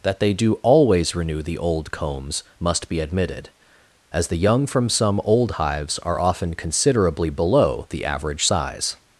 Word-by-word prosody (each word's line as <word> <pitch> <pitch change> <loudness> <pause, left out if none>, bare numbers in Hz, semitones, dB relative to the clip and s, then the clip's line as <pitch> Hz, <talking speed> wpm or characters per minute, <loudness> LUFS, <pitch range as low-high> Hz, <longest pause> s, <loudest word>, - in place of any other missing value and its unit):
That 95 0 -1
they 105 -1 +2
do 110 +3 +2
always 90 - +4
renew 80 -3 -4
the 80 +1 -7
old 80 -2 -3
combs, 70 -1 -5
must - - -1
be 85 - -3
admitted, 90 +3 -4 0.6
as 85 +2 -1
the - - -3
young 110 +10 +3
from 125 -3 0
some 105 -1 +2
old 110 +1 +3
hives 75 -3 -3
are 85 0 -3
often 90 -1 -1
considerably 85 - +1
below 70 - +2
the - - -7
average 75 -1 -2
size. - - 0
85 Hz, 165 wpm, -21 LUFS, 80-105 Hz, 0.6 s, always